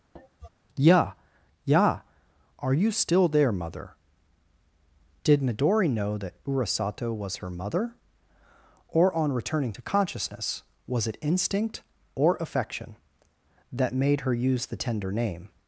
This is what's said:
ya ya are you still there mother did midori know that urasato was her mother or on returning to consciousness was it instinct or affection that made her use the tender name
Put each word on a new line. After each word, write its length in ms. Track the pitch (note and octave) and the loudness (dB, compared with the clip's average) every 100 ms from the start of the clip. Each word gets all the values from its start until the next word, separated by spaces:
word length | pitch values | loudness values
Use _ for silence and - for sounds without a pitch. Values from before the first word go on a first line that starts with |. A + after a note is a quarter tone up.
| _ - - _ - _ _ - | _ -20 -20 _ -20 _ _ 4
ya 360 | D3 F3+ G#2 - _ _ _ _ | 6 6 2 -8 _ _ _ _
ya 360 | - D3+ G3 F#2+ _ _ _ _ _ _ | 2 4 4 0 _ _ _ _ _ _
are 140 | C3 | -2
you 180 | C#3 A3 | 0 0
still 380 | G#3 - F3+ F3 | -2 0 2 4
there 220 | D3+ C#3 | 4 2
mother 440 | G2 E2+ F2 - - _ _ _ _ _ _ _ _ _ _ _ _ | 0 -4 -8 -14 -18 _ _ _ _ _ _ _ _ _ _ _ _
did 180 | - D3 | 4 4
midori 480 | C3 G#2+ D3 G#3+ F3 | 4 0 2 2 2
know 280 | A2+ G#2 G#2 | 0 -2 -2
that 260 | F#2+ _ | -6 _
urasato 720 | - C3+ A#2 - G2+ - A#2+ | -4 -2 -2 -2 -4 -2 -6
was 220 | A2 G2 - | -4 -6 -6
her 120 | F#2 | -8
mother 460 | F2+ F#2+ E3 A#3 - _ _ _ _ _ _ _ _ _ | -6 -4 -2 -4 -10 _ _ _ _ _ _ _ _ _
or 240 | E3 F#3 | 2 2
on 180 | E3 D3+ | 2 0
returning 400 | B2+ - D#3 B2+ | 0 -2 -2 -2
to 100 | - | -6
consciousness 840 | - G3+ F#3+ - - - - - _ _ - | -2 0 0 -4 -8 -8 -8 -10 _ _ -4
was 200 | B2 A2+ | -2 -2
it 100 | - | -4
instinct 600 | C#3+ F3+ - G3 A3 - _ _ _ | -2 -2 0 -2 -2 -6 _ _ _
or 220 | - D3+ F#3 | 0 2 2
affection 580 | D#3 C3+ A2 - F#2 G#2 _ _ _ _ _ _ _ | -2 -2 -4 -8 -12 -16 _ _ _ _ _ _ _
that 220 | B2 B2+ | -2 0
made 280 | B2+ C#3 C#3+ | 2 2 2
her 120 | B2+ | 0
use 320 | A#2+ B2+ B2+ | 0 0 0
the 120 | - G#2+ | -4 -6
tender 340 | - A2 G2 | -4 -2 -2
name 380 | G#2 A#2 E2+ F#2 _ | -2 -2 -4 -12 _